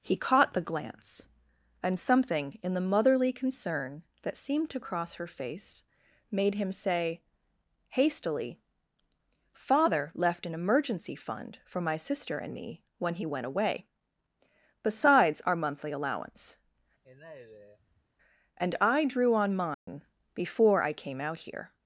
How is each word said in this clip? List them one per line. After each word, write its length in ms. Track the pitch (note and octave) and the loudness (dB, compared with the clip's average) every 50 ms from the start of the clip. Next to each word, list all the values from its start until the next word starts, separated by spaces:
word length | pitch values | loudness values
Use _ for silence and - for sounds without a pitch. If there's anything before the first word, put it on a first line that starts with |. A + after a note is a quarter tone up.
He 160 | _ - F#3+ | _ -2 -2
caught 360 | F#3+ - - C4 C4 C#4+ - - | -2 2 4 6 6 6 4 2
the 80 | F#3 | -4
glance, 640 | E3 - E3 D3+ C#3 A#2 - - - - - - - _ _ _ _ _ _ _ _ _ _ _ - | -2 -2 -4 -4 -4 -8 -12 -14 -12 -8 -8 -8 -8 _ _ _ _ _ _ _ _ _ _ _ -2
and 160 | F#3 F#3 F3+ | -2 -2 0
something 600 | - - B3+ C4 B3+ - E3+ D3+ C#3+ C#3 - - - | 2 4 4 4 4 2 -2 -2 -2 -6 -10 -8 -6
in 100 | F#3 F#3 | -4 -2
the 80 | F#3 | -2
motherly 500 | F#3 F#3 G3+ G#3 A3 C4 C4 C4 B3+ B3+ | 0 2 2 4 4 4 4 4 2 0
concern 720 | B3+ - C4 B3+ B3+ - - F3+ E3 C#3+ C3+ C3 C#3+ D#3 - _ _ _ - | -2 -2 -4 -4 -4 -4 -4 -4 -4 -4 -4 -6 -10 -14 -18 _ _ _ -10
that 140 | - - | -8 -6
seemed 320 | - - - C#4 D4+ D#4+ D4+ | -6 -4 -2 0 0 -2 -2
to 80 | - B3+ | -4 -10
cross 360 | - - F#3+ E3+ E3+ E3+ - | -8 -6 -4 -4 -4 -6 -6
her 120 | - E3+ | -10 -10
face 560 | E3+ - - C3 A#2+ D3 G3+ - - - - _ _ _ _ _ _ _ _ _ _ | -10 -8 -8 -8 -8 -6 -8 -8 -10 -10 -12 _ _ _ _ _ _ _ _ _ _
made 240 | G#3+ G3 G3 G3+ G3+ | -2 2 2 2 2
him 160 | G3+ G#3 F#3+ | 0 -2 -2
say, 500 | F#3+ - - G3 F3 F3 E3+ E3 E3 - _ _ _ _ _ _ _ _ _ _ _ _ _ _ | -2 -2 0 0 0 2 0 -2 -4 -6 _ _ _ _ _ _ _ _ _ _ _ _ _ _
hastily, 720 | - B3+ C#4 D#4 - - - F3 D3+ C3 A#2 A#2+ - _ _ _ _ _ _ _ _ _ _ _ _ _ _ _ _ _ _ _ _ | 2 2 2 4 2 0 -2 -2 -2 -2 -4 -6 -10 _ _ _ _ _ _ _ _ _ _ _ _ _ _ _ _ _ _ _ _
"Father 580 | - - - C4 D4+ D#4+ C#4+ F#3 D3 C#3+ E3 - | -20 2 4 4 4 6 4 2 0 0 -4 -2
left 300 | - F3 F3 E3+ - - | 0 2 2 0 0 -8
an 100 | F3 E3 | -8 -6
emergency 600 | E3 F3 F#3+ A3+ D4 C#4+ - G#3+ E3+ - - C3+ | -2 2 4 4 4 2 0 -4 -4 -4 -8 -10
fund 440 | - - - A2+ - - - - - _ | -8 -6 -8 -8 -8 -8 -14 -16 -20 _
for 160 | _ - F3+ | _ -6 -4
my 160 | F3 E3 D#3 | -2 -2 -2
sister 420 | D#3 - - C#4+ C#4+ - - D3+ - | -2 -2 -4 -4 -4 -4 -6 -6 -6
and 160 | - - D3 | -6 -10 -10
me 320 | - - - E3 - _ _ _ _ | -10 -10 -12 -12 -14 _ _ _ _
when 160 | F3 E3+ E3+ | -4 -4 -2
he 100 | E3+ - | -4 -4
went 220 | D#3+ C#3+ C3 A#2 | -4 -4 -4 -6
away, 400 | B2+ C#3 - A3 F#3+ - - - _ _ _ _ _ _ _ _ _ _ _ _ _ _ _ _ _ _ _ - | -4 -2 0 0 0 -2 -4 -8 _ _ _ _ _ _ _ _ _ _ _ _ _ _ _ _ _ _ _ -4
besides 580 | G#3+ G#3+ - - D4 C#4+ C4 F#3+ D#3+ D#3 - | -2 0 4 6 6 8 8 6 4 0 -2
our 160 | - F3+ F3+ | -2 -2 -2
monthly 340 | E3+ D#3 D3 C#3+ - - D3+ | 0 -2 -4 -6 -6 -8 -8
allowance, 680 | D3 C#3 D3 C#3 A#2 D#2+ - - _ - - - - _ _ _ _ _ _ _ _ _ _ C3 C3 C3+ D#3 E3 D#3 C3+ A#2+ A2 G#2+ G#2 G#2 G#2 G#2 _ _ _ _ _ _ _ _ _ _ _ _ _ _ _ _ | -6 -4 -4 -4 -4 -6 -8 -10 _ -4 -4 -4 -6 _ _ _ _ _ _ _ _ _ _ -20 -20 -20 -18 -18 -16 -16 -18 -20 -20 -20 -20 -20 -20 _ _ _ _ _ _ _ _ _ _ _ _ _ _ _ _
and 180 | - F3 F3+ - - | -4 -4 -4 2 4
I 240 | G3 A3 B3+ D4+ D#4+ | 4 4 4 4 2
drew 300 | C4 C4 B3 B3 B3 A3+ | 2 2 4 4 4 6
on 200 | G#3+ G3+ G3+ G3 | 4 4 2 2
mine 480 | F#3 F3+ D#3+ C#3+ _ _ - F3 F#3 _ _ _ _ _ _ _ | 0 -2 -2 -4 _ _ -16 -16 -16 _ _ _ _ _ _ _
before 480 | - F3 - - - A3+ G#3+ G3+ F3 | -6 -6 -6 4 6 6 6 6 6
I 120 | G2 D3+ D#3 | 2 0 -4
came 280 | - - C#3+ C3+ C3 | -6 -8 -10 -8 -6
out 180 | C#3+ D#3 E3 - | -4 -6 -6 -8
here." 320 | - - - - - - _ _ _ | -10 -12 -12 -12 -14 -14 _ _ _